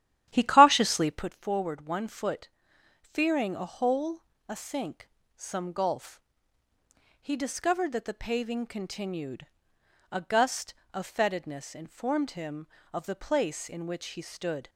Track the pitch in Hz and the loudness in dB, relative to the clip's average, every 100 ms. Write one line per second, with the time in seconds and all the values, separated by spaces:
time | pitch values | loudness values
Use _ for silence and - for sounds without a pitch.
0 | _ _ _ - 233 269 285 - 214 - | _ _ _ 0 6 12 12 10 2 2
1 | 156 - 185 - - 202 180 147 147 175 | 0 0 -10 -8 -4 -2 -4 -8 -6 -6
2 | 220 - 208 - - _ _ _ _ _ | -6 -4 -4 -4 -10 _ _ _ _ _
3 | _ - 320 311 208 175 180 - 247 262 | _ 0 2 2 0 -4 -8 0 2 2
4 | 311 330 _ _ - 220 - 285 180 - | 0 -6 _ _ -12 -12 -6 -6 -6 -10
5 | - _ _ _ - 190 180 175 190 131 | -20 _ _ _ -8 -6 -4 0 0 0
6 | - - _ _ _ _ _ _ _ _ | -8 -20 _ _ _ _ _ _ _ _
7 | _ _ - 285 262 - 339 359 349 240 | _ _ -6 -4 -4 -2 0 0 0 -2
8 | 220 208 - 240 233 233 233 214 185 - | -6 -8 -2 -2 -2 -4 -4 -6 -8 -6
9 | 196 175 139 127 - _ _ _ _ _ | -6 -4 -6 -10 -14 _ _ _ _ _
10 | _ 185 175 220 254 - - - _ 190 | _ -8 2 4 4 0 -10 -16 _ -8
11 | 185 - 208 180 156 139 - 151 160 - | -6 2 2 2 -6 -10 -12 -14 -16 -6
12 | 240 302 285 175 156 151 156 - - 170 | 0 0 0 -4 -8 -8 -12 -20 -8 -8
13 | 180 185 - 302 175 151 - 170 170 175 | -6 -8 0 0 0 -4 -10 -8 -6 -8
14 | - - - - 175 147 123 | -8 -12 -12 -8 -4 -4 -8